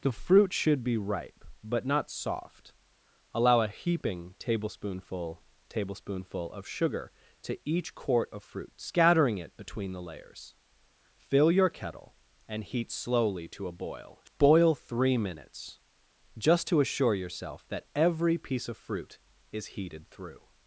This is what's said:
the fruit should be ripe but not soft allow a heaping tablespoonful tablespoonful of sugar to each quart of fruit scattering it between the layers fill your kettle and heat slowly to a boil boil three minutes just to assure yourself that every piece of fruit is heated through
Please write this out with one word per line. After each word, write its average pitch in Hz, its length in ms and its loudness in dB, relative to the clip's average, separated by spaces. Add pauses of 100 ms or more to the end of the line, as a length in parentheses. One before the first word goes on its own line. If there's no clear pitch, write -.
the 135 100 0
fruit 190 400 6
should 147 320 2
be 117 140 2
ripe 98 480 -4 (180)
but 107 220 -2
not 143 240 0
soft - 640 -8 (640)
allow 120 260 6
a 110 60 0
heaping 98 720 -4
tablespoonful 95 1000 -4 (280)
tablespoonful 95 800 -6
of 98 160 -14
sugar 107 460 -4 (300)
to - 200 -6
each 165 320 -4
quart 120 380 0
of 104 100 -12
fruit - 340 -10
scattering 165 600 2
it 85 180 -10
between 98 360 -8
the 90 100 -8
layers 76 540 -14 (600)
fill 147 360 4
your 185 180 4
kettle - 460 -10 (320)
and 110 160 -6
heat 117 260 -4
slowly 107 600 -2
to 95 180 -8
a 87 60 -6
boil 82 480 -10 (160)
boil 160 380 6
three 127 420 0
minutes 87 640 -8 (580)
just 156 300 2
to 165 120 4
assure 123 360 2
yourself 87 520 -8
that 92 260 -8
every 165 440 2
piece 131 320 -4
of - 80 -8
fruit - 420 -8 (320)
is 107 240 -10
heated 82 340 -8
through 85 380 -14 (180)